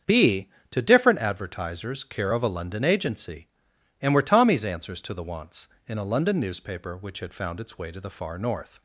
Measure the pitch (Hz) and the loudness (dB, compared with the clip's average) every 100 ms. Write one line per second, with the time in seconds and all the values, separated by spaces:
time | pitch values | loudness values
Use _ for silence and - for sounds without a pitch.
0 | - 240 165 98 95 _ _ - 113 247 | 4 6 6 4 -6 _ _ -4 6 6
1 | 247 202 107 98 95 - 87 85 117 135 | 6 4 -2 -4 -8 -6 -6 -6 -8 -10
2 | - - 98 117 117 87 87 104 143 196 | -10 -4 0 0 0 -2 -4 -2 0 0
3 | 147 104 - 78 _ _ _ _ _ _ | -2 -6 -8 -12 _ _ _ _ _ _
4 | 139 143 135 214 240 143 104 85 - 90 | 2 2 6 6 6 4 0 -4 -6 -10
5 | - 90 85 82 78 - - _ - 107 | -8 -8 -6 -8 -10 -16 -18 _ -8 -6
6 | 101 117 175 190 98 87 - 90 87 90 | -2 0 0 0 -2 -4 -8 -8 -8 -8
7 | 98 - 90 - 92 85 - - 82 90 | -10 -10 -12 -6 -6 -6 -10 -10 -10 -8
8 | 95 - 80 87 117 101 - - | -12 -10 -8 -4 -4 -4 -6 -18